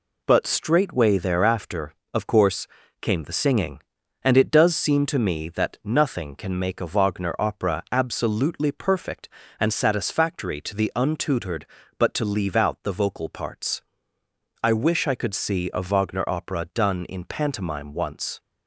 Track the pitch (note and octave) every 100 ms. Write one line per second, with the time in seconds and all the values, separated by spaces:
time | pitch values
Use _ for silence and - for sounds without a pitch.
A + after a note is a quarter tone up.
0 | _ _ - A#2+ - - - E3+ G3 B2+
1 | A2 G2 F#2 F2 G#2 A2+ - E2+ D2 _
2 | _ A2+ - A2+ G2 - - - _ _
3 | - F2+ D2 - C#3+ A#2+ D#2+ C#2+ _ _
4 | _ _ C3+ B2+ - D3+ E3+ D#3+ - C#3+
5 | C#3+ C#3 G#2 D#2+ E2 F#2+ F2 - - B2+
6 | D3+ - D2 C#2 F#2+ F#2 F#2 - F2 G2+
7 | G2 F#2 F2+ - G#2+ - F2+ D#2+ - B2+
8 | B2+ - A2+ G#2+ C#3+ - D3 - - F#2+
9 | - D2+ - - - _ A2 - A#2 G#2
10 | - - E3 - F#2 D2 - G2+ G#2+ A2+
11 | C3+ D#3 - C3 F#2+ D#2+ - - _ _
12 | A#2 - G#2 G2+ G2 G2+ G2 C#2 G#2 F#2
13 | G2+ - D#2+ - D#2 - - - _ _
14 | _ _ _ _ _ _ A#2 A2+ C#3+ E3+
15 | D#3 B2+ A2+ - - F#2+ F2 - F2+ G2
16 | F#2+ F#2 - F2+ - F2 E2+ - G#2 F#2
17 | F2 F#2 E2+ - D3 C3+ F2 D2 D2 D2+
18 | D#2 C#2+ - - _ _